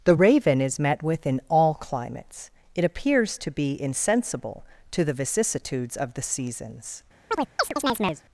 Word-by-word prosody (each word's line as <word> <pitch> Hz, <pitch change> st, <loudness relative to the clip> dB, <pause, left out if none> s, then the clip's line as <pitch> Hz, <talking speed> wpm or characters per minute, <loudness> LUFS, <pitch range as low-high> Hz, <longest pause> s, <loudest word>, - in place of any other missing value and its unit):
The 175 Hz, -, +7 dB
Raven 175 Hz, -, +6 dB
is 135 Hz, +1 st, -1 dB
met 150 Hz, +1 st, +1 dB
with 160 Hz, 0 st, -2 dB
in 130 Hz, -2 st, 0 dB
all 160 Hz, -1 st, +6 dB
climates; -, -, -10 dB, 0.2 s
it 175 Hz, 0 st, +1 dB
appears 245 Hz, -, +1 dB
to 160 Hz, -, -6 dB
be 140 Hz, -1 st, -2 dB
insensible 210 Hz, -, -1 dB, 0.3 s
to 175 Hz, -, +1 dB
the 150 Hz, -, 0 dB
vicissitudes 135 Hz, -, -2 dB
of 135 Hz, -4 st, -5 dB
the 135 Hz, -, -8 dB
seasons. 120 Hz, -4 st, -6 dB
150 Hz, 135 wpm, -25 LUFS, 135-180 Hz, 0.3 s, The